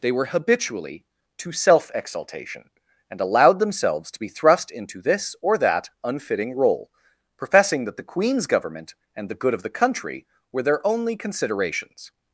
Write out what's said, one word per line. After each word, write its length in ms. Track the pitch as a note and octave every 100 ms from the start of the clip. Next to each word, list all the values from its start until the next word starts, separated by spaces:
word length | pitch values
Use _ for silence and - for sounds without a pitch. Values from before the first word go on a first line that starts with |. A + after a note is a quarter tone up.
They 100 | B2
were 140 | B2
habitually 800 | C3+ F3 D#3+ A#3+ - G#2 D2+ D2 _ _ _ -
to 140 | F3
self 400 | - - D#3+ -
exaltation, 760 | A#2 - E2+ D2 D#2 - - _ _ _ _ _
and 100 | G2
allowed 400 | F#2+ A2+ D3+ F#3+
themselves 500 | G#3+ G3 G2+ D#2 E2
to 80 | -
be 80 | G#2+
thrust 440 | - D#3 E3+ -
into 300 | A#2 G2 F#2
this 340 | A#2+ G3+ - -
or 160 | F3 G#3+
that 320 | A2 E2+ - _
unfitting 500 | A#2 C#3+ - G#2 A2+
role, 360 | C3 B2+ E2 - _ _ _ _ _
professing 460 | C3 G3 G3 D3
that 140 | A2 -
the 60 |
Queen's 420 | - F3 A3+ C4+ E3
Government 480 | G#2 E2 D#2+ E2 - _ -
and 140 | G2+
the 100 | G#2
good 140 | B2+
of 100 | A2
the 60 | G2+
country 560 | - B3+ - D#2 C2 _ _ _
were 100 | C3
their 240 | B2+ D3+ G3+
only 300 | A#3 A#3 A3+
considerations. 960 | G#3+ - A#2 G2+ F2+ - - - - _ _